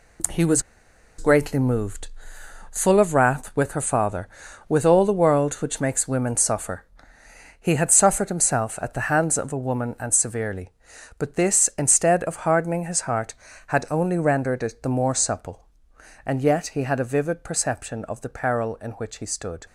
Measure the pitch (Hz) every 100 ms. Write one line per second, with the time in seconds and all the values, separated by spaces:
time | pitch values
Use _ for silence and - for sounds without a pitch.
0 | _ - - - 165 156 - _ _ _
1 | _ - 151 147 147 139 127 117 104 -
2 | - - - - - - - - 190 196
3 | 196 151 127 139 - - 139 151 - 123
4 | 104 98 98 - - - - 156 160 180
5 | 196 190 165 143 143 - 143 - 135 -
6 | - 131 123 117 - 107 - 90 _ -
7 | - _ - - - _ - 151 170 -
8 | 196 - 196 175 - 127 110 - 117 127
9 | - 151 165 - 139 143 127 123 120 -
10 | 120 - 117 117 110 95 92 _ _ -
11 | - - 143 - 185 - - - 143 -
12 | 170 175 - - 165 165 165 170 170 175
13 | - 113 110 - - - - 143 143 156
14 | 180 180 151 139 131 127 117 - 131 127
15 | 131 127 - 101 - - _ _ _ _
16 | - - - 135 143 156 - 147 131 135
17 | 123 143 151 170 - 165 147 117 - 147
18 | - 113 131 - 127 120 113 - 113 113
19 | 113 - 107 - 98 82 -